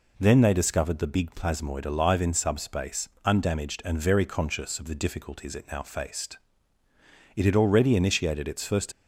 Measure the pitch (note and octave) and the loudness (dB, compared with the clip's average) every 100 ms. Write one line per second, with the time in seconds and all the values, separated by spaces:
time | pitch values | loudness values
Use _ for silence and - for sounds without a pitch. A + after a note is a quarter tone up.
0 | _ _ G2 B2+ A2+ F2+ E2+ F2+ D#2+ D#2+ | _ _ 6 8 6 4 2 0 0 -2
1 | D2+ F#2 E2+ - E2+ D#2 D2+ C#2 C#2+ D2+ | 0 -2 -2 -4 -4 -4 -4 -6 -4 0
2 | E2 F#2 F2 E2 D#2+ D2 - C#2+ C2 - | 2 2 0 0 -2 -6 -8 -8 -8 -10
3 | - _ - G2+ F2+ D#2+ D2 - F#2+ D#2+ | -12 _ 0 2 2 -2 -4 -8 -4 -2
4 | E2+ G2 F2+ - D#2 - C#2+ - D#2 D2 | 2 2 2 -2 -4 -4 -8 -10 -8 -4
5 | E2 E2 - C#2 C#2+ D2 - C#2+ - - | -4 -6 -12 -14 -12 -12 -10 -10 -8 -10
6 | C#2 - - - _ _ _ _ _ _ | -8 -10 -12 -14 _ _ _ _ _ _
7 | _ - _ - G2 G#2 G#2+ G#2 C3 G#2+ | _ -20 _ 0 2 4 4 4 6 4
8 | F#2+ - E2+ D2 D2 C#2+ - G2+ - - | 2 0 -2 -4 -6 -8 -4 -4 -4 -14